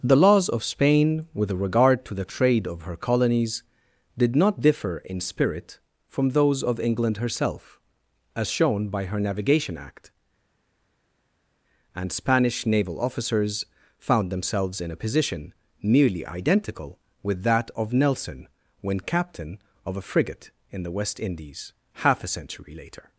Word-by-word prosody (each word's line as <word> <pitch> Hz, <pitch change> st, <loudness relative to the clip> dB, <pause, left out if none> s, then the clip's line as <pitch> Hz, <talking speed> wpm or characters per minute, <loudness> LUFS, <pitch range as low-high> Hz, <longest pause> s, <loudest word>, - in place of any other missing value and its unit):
The 135 Hz, +2 st, +6 dB
laws 195 Hz, +3 st, +7 dB
of 115 Hz, -2 st, -2 dB
Spain 150 Hz, +2 st, +3 dB
with 105 Hz, -8 st, -2 dB
regard 115 Hz, +7 st, +4 dB
to 100 Hz, -, -9 dB
the 95 Hz, -1 st, -4 dB
trade 120 Hz, -1 st, +2 dB
of 85 Hz, -2 st, -8 dB
her 85 Hz, 0 st, -8 dB
colonies 120 Hz, 0 st, +1 dB, 0.6 s
did 120 Hz, +1 st, +2 dB
not 195 Hz, +7 st, +4 dB
differ 105 Hz, -, +2 dB
in 95 Hz, -1 st, -7 dB
spirit 95 Hz, +2 st, -3 dB, 0.3 s
from 135 Hz, -1 st, 0 dB
those 145 Hz, 0 st, +3 dB
of 120 Hz, -1 st, -1 dB
England 115 Hz, -2 st, 0 dB
herself 120 Hz, 0 st, -4 dB, 0.6 s
as -, -, -2 dB
shown 105 Hz, 0 st, +1 dB
by 100 Hz, -1 st, -4 dB
her 105 Hz, +3 st, -4 dB
Navigation 105 Hz, -, 0 dB
Act, 70 Hz, -2 st, -17 dB, 1.8 s
and 90 Hz, 0 st, -6 dB
Spanish 125 Hz, -2 st, +2 dB
naval 105 Hz, -6 st, 0 dB
officers 110 Hz, -4 st, -1 dB, 0.3 s
found 105 Hz, -7 st, +1 dB
themselves 95 Hz, 0 st, -2 dB
in 85 Hz, -, -5 dB
a 80 Hz, -, -8 dB
position 110 Hz, -, -2 dB, 0.3 s
nearly 110 Hz, -, +4 dB
identical 90 Hz, -, -2 dB, 0.3 s
with 100 Hz, -2 st, -3 dB
that 115 Hz, 0 st, +2 dB
of 110 Hz, 0 st, -4 dB
Nelson 135 Hz, +1 st, 0 dB, 0.3 s
when 95 Hz, -1 st, -3 dB
captain 150 Hz, -, -4 dB, 0.3 s
of 95 Hz, 0 st, -5 dB
a -, -, -5 dB
frigate 95 Hz, -, -2 dB, 0.2 s
in 95 Hz, -2 st, -7 dB
the 85 Hz, -, -7 dB
West 105 Hz, +2 st, -3 dB
Indies 80 Hz, -8 st, -8 dB, 0.2 s
half -, -, +2 dB
a -, -, -6 dB
century -, -, -8 dB
later. -, -, -17 dB
110 Hz, 145 wpm, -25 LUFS, 95-130 Hz, 1.8 s, laws